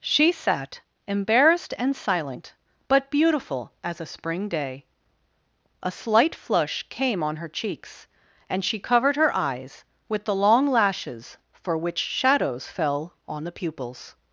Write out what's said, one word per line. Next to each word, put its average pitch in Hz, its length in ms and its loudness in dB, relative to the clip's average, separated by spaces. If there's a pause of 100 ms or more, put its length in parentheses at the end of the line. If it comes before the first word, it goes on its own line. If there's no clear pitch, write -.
She 311 280 2
sat 160 500 -4 (260)
embarrassed 233 680 2
and 262 180 0
silent, 160 600 -4 (320)
but 269 240 2
beautiful 285 600 0 (120)
as 170 180 -6
a 160 60 -6
spring 175 420 -6
day. 143 360 -4 (960)
A 185 80 -2
slight 233 440 2
flush - 540 -2
came 233 340 -2
on 151 140 -2
her 160 120 -8
cheeks, - 580 -8 (420)
and 185 140 -2
she - 160 -4
covered 247 380 2
her 302 180 2
eyes 131 500 -4 (220)
with 208 180 -2
the 202 100 0
long 220 340 4
lashes 196 680 0 (160)
for 165 240 -2
which 170 220 -2
shadows 190 680 0
fell 147 460 -2 (140)
on 151 160 -6
the 170 80 -6
pupils. 143 640 -8 (180)